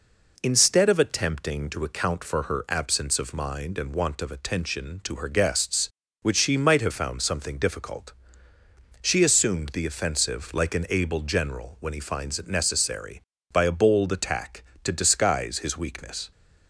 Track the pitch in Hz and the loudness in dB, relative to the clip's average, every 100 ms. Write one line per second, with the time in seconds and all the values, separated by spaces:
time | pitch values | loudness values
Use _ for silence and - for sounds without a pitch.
0 | _ _ _ - 127 127 - 175 208 180 | _ _ _ -4 2 6 6 6 6 4
1 | 147 - 82 78 - 73 73 80 76 - | 2 2 -2 -2 -4 -4 -4 -4 -6 -2
2 | 90 85 - 80 - 71 - 82 76 - | 0 0 -2 -4 -2 -4 -2 -4 0 -2
3 | 73 - 65 76 69 71 76 95 69 76 | 0 -2 -2 -4 -4 -4 -6 -6 -4 0
4 | 85 73 73 73 - 98 82 - 69 92 | -2 -2 -8 -8 -4 -4 -2 -6 -8 -10
5 | - - 78 78 92 58 - - - _ | -8 -6 0 2 2 2 -2 -2 -4 _
6 | _ _ 110 104 - 139 147 156 107 - | _ _ 0 2 2 4 4 4 2 -2
7 | 69 62 - 73 73 69 - - - - | -4 -2 -4 -4 -4 -2 -2 -2 -10 -12
8 | - - - - - _ - - - - | -14 -20 -20 -20 -20 _ -20 -20 -20 -6
9 | - 185 165 - 120 85 73 90 80 - | 0 4 6 6 4 0 -2 -4 -4 -4
10 | 87 76 - 60 - 85 82 90 85 95 | -2 0 -2 -2 -4 -2 0 0 0 0
11 | 85 80 73 90 76 62 62 - 80 76 | 0 -2 0 0 0 -6 -12 -8 -8 -8
12 | - 76 69 - - 92 - - - 53 | -6 -6 -4 -8 -4 -2 0 0 -2 -4
13 | 52 64 _ _ _ 87 87 85 110 104 | -10 -16 _ _ _ 2 2 6 6 6
14 | 95 95 - 62 - - - - - 85 | 2 -2 -2 -4 -6 -16 -20 -6 -4 0
15 | 90 - 101 69 58 - 80 - 78 - | 2 4 4 2 -2 -6 -6 -6 -6 -8
16 | - - - _ _ _ | -12 -12 -12 _ _ _